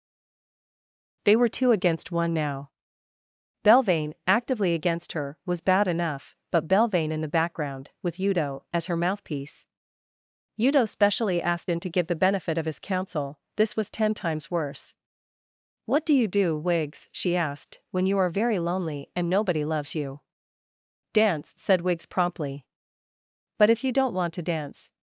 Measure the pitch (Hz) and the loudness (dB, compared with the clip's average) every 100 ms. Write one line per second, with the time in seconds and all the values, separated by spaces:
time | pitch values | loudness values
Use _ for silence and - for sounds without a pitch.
0 | _ _ _ _ _ _ _ _ _ _ | _ _ _ _ _ _ _ _ _ _
1 | _ _ - 226 240 - 254 208 175 160 | _ _ 2 4 4 2 2 4 2 0
2 | - 170 170 165 151 139 143 _ _ _ | -2 -2 0 0 -2 -4 -10 _ _ _
3 | _ _ _ _ _ _ 240 247 220 165 | _ _ _ _ _ _ 6 6 4 0
4 | 151 - - 214 - 233 190 165 170 170 | -2 -4 0 0 0 0 0 2 0 -2
5 | - 165 143 - - 175 - 190 202 170 | -4 -6 -6 -8 -4 -2 2 2 2 0
6 | 170 139 - _ _ 170 156 190 226 185 | -2 -6 -12 _ _ -2 2 2 4 2
7 | 156 156 156 165 170 - 143 135 135 _ | 0 -2 -2 0 -2 -2 -6 -6 -12 _
8 | 180 165 196 180 143 135 _ 170 175 170 | -6 -2 0 0 -2 -6 _ -4 -2 -2
9 | 175 208 - 143 139 - - _ _ _ | -2 -4 -6 -8 -6 -12 -14 _ _ _
10 | _ _ _ _ _ - 247 285 226 - | _ _ _ _ _ 0 2 2 0 2
11 | 202 - 220 175 170 175 - 165 180 180 | 0 2 0 0 -2 -4 -2 -2 0 -2
12 | 165 160 190 196 - 160 156 156 - 185 | 0 0 2 0 -2 -2 -2 -6 -4 -4
13 | 185 160 139 147 _ - 220 - 214 - | -2 -4 -6 -10 _ 0 0 0 -4 0
14 | 214 214 170 156 - 170 147 135 - _ | 0 0 -2 -4 -2 -4 -4 -6 -12 _
15 | _ _ _ _ _ _ _ _ - 277 | _ _ _ _ _ _ _ _ -2 0
16 | - 277 214 202 180 156 170 170 151 - | 4 2 4 2 2 0 0 0 0 -6
17 | - - 185 175 156 143 - - _ 190 | -10 -4 0 0 -2 -4 -10 -14 _ -2
18 | 190 196 185 175 233 202 170 185 165 147 | 0 2 0 0 0 0 0 -2 -4 -6
19 | 139 - 175 185 196 156 147 156 147 156 | -6 -4 0 2 2 0 0 -2 -2 -4
20 | 139 139 _ _ _ _ _ _ _ _ | -6 -8 _ _ _ _ _ _ _ _
21 | _ 208 214 156 - - - 185 175 170 | _ 2 2 0 -6 -8 0 2 2 -2
22 | - - 175 - 143 139 _ _ _ _ | -2 -2 -2 -2 -6 -6 _ _ _ _
23 | _ _ _ _ _ _ 214 226 262 254 | _ _ _ _ _ _ 4 4 2 0
24 | 262 185 175 - 165 160 147 - - _ | 0 0 -2 -4 -4 -4 -6 -10 -14 _
25 | _ | _